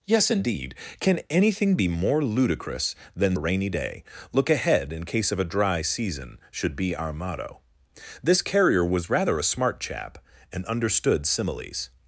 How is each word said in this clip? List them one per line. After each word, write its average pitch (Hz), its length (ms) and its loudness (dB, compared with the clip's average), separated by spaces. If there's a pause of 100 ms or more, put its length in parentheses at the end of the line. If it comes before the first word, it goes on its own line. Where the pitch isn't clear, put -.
"Yes, 214 240 4
indeed. 95 420 -2 (260)
Can 185 200 4 (100)
anything 196 460 4
be 104 120 2
more 98 360 2
ludicrous 107 720 0 (200)
than 92 220 2
'A 90 60 2
rainy 95 320 0
day?' 64 340 -4 (280)
'Look 135 180 2
ahead 117 420 2
in 82 120 -6
case 113 280 -2
of 95 80 -2
a 92 60 2
dry 92 380 0
season,' 69 560 -6 (100)
should 78 260 -4
be 92 200 -2
our 78 180 -6
motto. 80 460 -8 (640)
This 175 180 4
carrier 147 420 4
was 87 280 0
rather 139 260 2
a 73 60 -2
smart - 360 -2
chap, 52 380 -10 (340)
and 92 140 -6
understood 113 640 0
similes. 62 640 -4 (160)